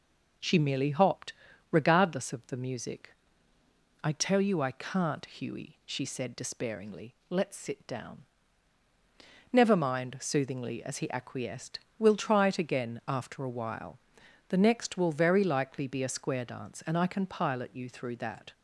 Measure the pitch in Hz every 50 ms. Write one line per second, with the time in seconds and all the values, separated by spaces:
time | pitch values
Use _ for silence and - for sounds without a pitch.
0 | _ _ _ _ _ _ _ _ - - - 170 147 139 135 131 135 147 139 147
1 | 196 180 - _ - - - _ - - - _ _ _ - 165 127 170 160 175
2 | 196 170 147 131 - - - 117 _ - 139 123 127 131 131 117 - 139 135 -
3 | - - _ _ _ _ _ _ _ _ _ _ _ _ _ _ _ _ _ _
4 | - 156 147 _ - - 190 196 196 202 196 160 135 131 - _ - - - 190
5 | 180 156 135 - - - - - 135 120 - - - - - _ _ - - -
6 | 139 - - - 127 123 120 - 127 - - _ 131 117 107 95 98 107 95 -
7 | 104 120 _ _ _ _ 180 185 196 - - - - - - _ _ - - 110
8 | 95 85 - - - _ _ _ _ _ _ _ _ _ _ _ _ _ _ _
9 | _ _ _ _ - - - - _ _ - 254 240 214 220 175 151 131 127 127
10 | 127 127 127 131 - - - 151 139 123 131 127 123 120 120 110 - - - -
11 | 160 - - 127 - - - 139 120 101 101 123 - - - - _ _ _ _
12 | 220 214 214 190 - - 220 202 196 196 190 - 170 - 147 131 120 113 117 117
13 | _ - 139 127 120 - - - 139 127 120 120 113 113 101 - 85 85 76 _
14 | _ _ _ - - - - _ _ _ 196 180 196 226 233 - - - - 190
15 | 180 170 151 139 170 170 180 202 202 180 143 131 135 - - - 143 127 - 131
16 | 131 123 - - - - 135 127 123 - 113 107 107 98 - - - 156 160 170
17 | 180 180 - 202 190 185 - - 180 151 131 123 123 - - 131 123 123 - -
18 | - 120 120 117 123 113 101 - - - - _